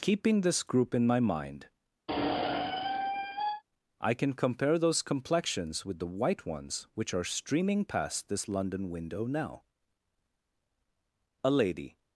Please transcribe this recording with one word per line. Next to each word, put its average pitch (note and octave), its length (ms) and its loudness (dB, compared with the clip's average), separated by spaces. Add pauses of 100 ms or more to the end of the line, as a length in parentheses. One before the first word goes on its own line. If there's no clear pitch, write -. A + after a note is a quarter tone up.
Keeping G#3 400 4
this F3 220 2
group B2 320 4
in A#2+ 100 6
my A#2+ 140 6
mind, D2 480 0 (2250)
I A#2 160 0
can C#3 200 -2
compare C#3 440 0
those E3 240 2
complexions B2+ 840 -2
with F2+ 140 -6
the F2 60 -4
white A2 400 -2
ones C#2+ 500 -8
which A2 180 -4
are F2+ 100 0
streaming D#3 640 0
past - 420 -4
this G2+ 220 -4
London F#2+ 400 -2
window E2+ 360 -6
now: C3+ 380 -4 (1800)
A C3+ 40 6
lady. F2+ 460 2 (200)